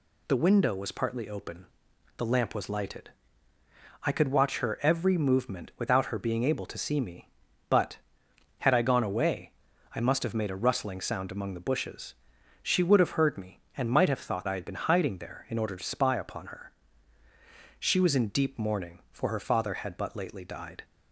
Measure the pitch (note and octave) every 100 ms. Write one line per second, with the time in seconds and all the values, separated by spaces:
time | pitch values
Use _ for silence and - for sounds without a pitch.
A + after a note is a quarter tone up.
0 | _ _ - B2+ E3+ G#3 C#3+ F#2+ G2 -
1 | B2 B2 G#2+ G#2 - F2 - _ _ _
2 | _ - A2+ B2 A#2 G#2+ - G#2 G2 -
3 | - _ _ _ _ _ _ - - -
4 | - - C#3+ C3+ C#3 - A#2 - D3+ E3+
5 | F#3 F3+ C#3 C3 - F2+ - _ A#2 B2+
6 | C3 A2 A#2 A2+ B2+ C#3 F#2 - - D3
7 | G2+ E2+ - _ _ _ _ B2 - -
8 | _ _ _ _ _ _ C3+ B2 A#2+ B2
9 | G#2+ G#2 D#3+ G#2+ - _ _ _ _ A#2+
10 | A#2+ C3+ A2 A2+ G#2 F#2+ A#2+ B2 G#2 F#2
11 | - G2+ F#2+ G2 G2 F2+ G#2 C3 - -
12 | - - _ _ _ _ - - F3 G3+
13 | F3 - D#3 A#2+ F#2 - _ - A#2 C3+
14 | F3+ C3 - F#2 F#2+ F#2+ F2+ G2 - F3
15 | D3+ F#2 - - - A2+ G#2+ F#2+ - -
16 | C3 A#2 F2 E2+ F#2 - - _ _ _
17 | _ _ _ _ - - - _ - F#3
18 | F3+ C3+ A2 C#3 C3+ - G#2+ G#2+ F2 E2+
19 | _ - C3 G#2+ - A#2 A2 F#2+ G2+ F2+
20 | G2+ G#2 F#2+ G2+ F#2 E2+ F2 - - _
21 | _